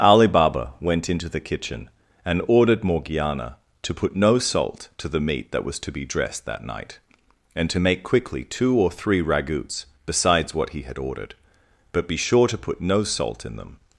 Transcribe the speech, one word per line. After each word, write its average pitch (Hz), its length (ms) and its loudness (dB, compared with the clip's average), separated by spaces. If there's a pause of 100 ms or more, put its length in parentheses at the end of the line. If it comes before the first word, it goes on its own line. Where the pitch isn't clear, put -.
Ali 107 240 8
Baba 78 540 2
went 85 320 0
into 87 180 -4
the 78 140 -6
kitchen, 58 440 -8 (380)
and 87 220 0
ordered 113 360 6
Morgiana 76 720 -2 (260)
to - 100 -6
put - 220 -4
no 107 240 4
salt - 580 -2
to - 100 -10
the 78 120 -2
meat 76 320 -2
that 60 120 -2
was - 140 -6
to - 140 -8
be 71 140 -8
dressed 65 420 -6
that 53 180 -10
night; 53 320 -12 (580)
and 85 140 -2
to 92 100 0
make 90 240 2
quickly 120 400 0
two 127 380 0
or 87 100 4
three 98 300 0
ragouts 76 640 -2 (220)
besides 82 480 2
what 78 160 -2
he 71 140 -10
had 64 140 -12
ordered, 64 360 -8 (580)
but 87 160 0
be 82 80 -2
sure 120 320 4
to 113 80 -4
put - 240 -6
no 98 240 2
salt 62 400 -4
in 55 140 -10
them. 50 180 -16 (240)